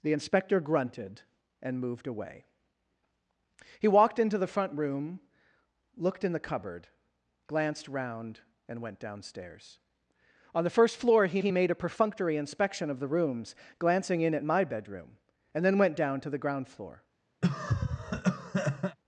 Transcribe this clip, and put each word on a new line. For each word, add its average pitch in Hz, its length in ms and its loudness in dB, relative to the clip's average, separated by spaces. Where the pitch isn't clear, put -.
"The 151 100 2
inspector 190 460 2
grunted 127 600 -2
and 127 180 -4
moved 123 280 -6
away. 107 360 -10
He - 80 2
walked 208 320 6
into 214 180 2
the 185 100 2
front 190 300 -2
room, 147 420 -4
looked 175 280 -2
in 180 100 -2
the 156 60 -2
cupboard, 92 480 -8
glanced 151 400 -2
round 117 540 -8
and 120 140 -10
went 110 180 -10
downstairs. 98 800 -14
On 170 100 2
the 175 60 0
first 226 280 6
floor, 226 300 6
he 185 140 0
he 196 140 2
made 180 200 4
a 170 60 0
perfunctory 180 600 -2
inspection 151 540 -2
of 131 100 -6
the 139 80 -4
rooms, 135 460 -2
glancing 175 440 2
in 165 120 2
at 143 100 -2
my 165 200 2
bedroom, 104 540 -8
and 160 100 0
then 190 140 6
went 180 180 6
down 139 260 0
to 151 80 -6
the 139 80 -4
ground 139 300 -4
floor. 87 360 -14